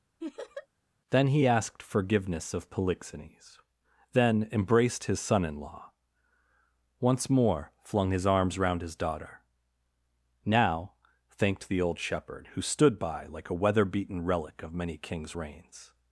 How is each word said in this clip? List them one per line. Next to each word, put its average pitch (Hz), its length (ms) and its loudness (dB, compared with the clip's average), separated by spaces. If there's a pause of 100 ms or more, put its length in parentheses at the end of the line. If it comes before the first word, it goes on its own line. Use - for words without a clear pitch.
(1120)
Then 135 180 2
he 139 180 2
asked 117 360 0
forgiveness 95 720 -2
of 87 160 -8
Polixenes; - 880 -6 (540)
then 113 380 4
embraced 113 540 2
his 98 160 -2
son 98 240 0
in 73 160 -6
law; - 320 -16 (1040)
once 127 300 2
more 110 440 2 (100)
flung 95 280 0
his 92 140 0
arms 92 340 4
round 90 220 0
his 82 160 -10
daughter; 80 480 -8 (1000)
now 104 480 2 (360)
thanked - 380 -2
the 92 120 0
old 85 180 0
shepherd, - 560 -8
who 98 80 -6
stood 135 360 2
by 76 280 -6
like 82 240 -12
a 87 100 -4
weather 104 240 4
beaten 95 380 -4
relic 85 400 -4
of 82 100 -12
many 85 240 -6
Kings' 78 400 -10
reigns. - 580 -14 (180)